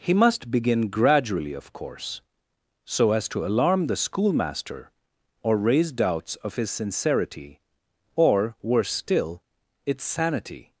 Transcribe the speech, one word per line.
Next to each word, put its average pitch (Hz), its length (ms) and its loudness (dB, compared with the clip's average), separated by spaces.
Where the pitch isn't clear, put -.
He 175 120 2
must 220 340 4
begin 117 380 2
gradually 107 640 2
of 69 200 -12
course, - 480 -12
so 113 280 2
as 107 180 0
to 85 160 -4
alarm 151 400 2
the 113 100 -2
schoolmaster 98 920 -2
or 110 140 2
raise 139 340 2
doubts 98 460 -2
of - 180 -8
his 113 160 -4
sincerity 95 880 -4
or, 113 480 2
worse 113 280 2
still, 90 520 -2
its 135 180 -4
sanity. 139 680 -6